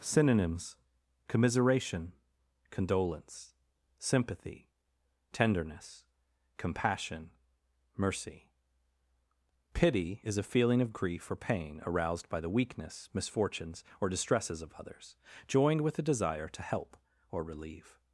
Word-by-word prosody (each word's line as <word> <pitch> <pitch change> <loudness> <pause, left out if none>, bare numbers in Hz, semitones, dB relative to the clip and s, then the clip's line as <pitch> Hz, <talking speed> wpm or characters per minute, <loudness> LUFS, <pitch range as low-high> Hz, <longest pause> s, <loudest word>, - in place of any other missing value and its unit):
Synonyms: 105 - +4 0.5
commiseration, 125 -7 +3 0.6
condolence, 95 -4 -2 0.5
sympathy, 125 -3 -1 0.6
tenderness. 85 - 0 0.5
compassion, 80 +1 -2 0.7
mercy, 95 -1 -3 1.2
Pity 100 - +3
is 105 -2 -1
a 100 - -6
feeling 120 0 +6
of 120 -3 0
grief 85 -5 -4
or - - -3
pain 75 -1 -4
aroused 85 0 -1
by 85 - -2
the 85 +1 -5
weakness, 120 +5 -2
misfortunes, 80 +2 -3 0.2
or 100 - +1
distresses 85 -2 0
of 80 - -13
others, - - -16 0.3
joined 150 +3 +5
with 155 +1 0
a 160 - -3
desire 80 - +1
to - - -12
help - - -5 0.3
or 85 - -4
relieve. 80 -4 -13
95 Hz, 105 wpm, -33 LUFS, 80-125 Hz, 1.2 s, feeling